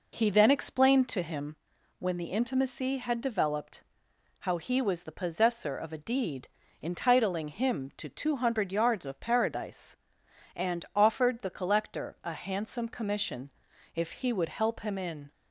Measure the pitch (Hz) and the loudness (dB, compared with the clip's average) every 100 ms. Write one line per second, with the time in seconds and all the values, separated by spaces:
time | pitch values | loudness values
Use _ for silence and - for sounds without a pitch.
0 | _ - 214 190 220 277 - - 262 269 | _ 0 4 6 6 6 0 4 6 6
1 | 254 196 156 156 147 156 _ _ _ _ | 4 -2 -4 -4 -6 -10 _ _ _ _
2 | 180 175 170 196 240 262 262 - 262 269 | -4 -2 -2 -2 0 0 0 -2 -2 -2
3 | 233 240 254 208 151 147 - - _ _ | -2 -2 -2 0 0 0 -6 -18 _ _
4 | _ _ _ _ - 175 - 254 226 175 | _ _ _ _ -2 -2 0 0 2 -2
5 | - - 175 165 226 - 151 131 147 156 | -6 -6 -6 2 2 2 -6 -4 -6 -8
6 | 180 254 208 135 - _ _ _ 170 175 | -2 -2 -2 -4 -10 _ _ _ -6 0
7 | 247 247 220 170 156 151 262 180 135 - | 4 6 4 0 -6 -2 0 0 -4 -8
8 | 147 - 302 262 233 220 190 196 233 214 | -10 -4 -2 0 0 0 -2 2 2 0
9 | 143 - - 240 190 127 98 - - - | -4 -8 0 2 2 -2 -8 -12 -18 -20
10 | _ _ _ - - - 180 175 - 208 | _ _ _ -20 -18 -6 -4 -4 -4 4
11 | 214 - 247 233 196 - 180 208 - 156 | 4 4 0 0 -6 -4 0 0 0 -6
12 | 120 - 175 151 190 190 214 - 233 - | -6 -6 -8 -8 -4 -4 -4 -6 -6 -4
13 | 202 202 - 123 139 _ _ _ - - | -2 -2 -2 -6 -10 _ _ _ -8 -4
14 | 170 - 254 214 160 - 220 226 208 196 | -4 -2 -2 0 -2 0 -2 0 -4 -4
15 | 180 156 143 _ _ | -4 -6 -12 _ _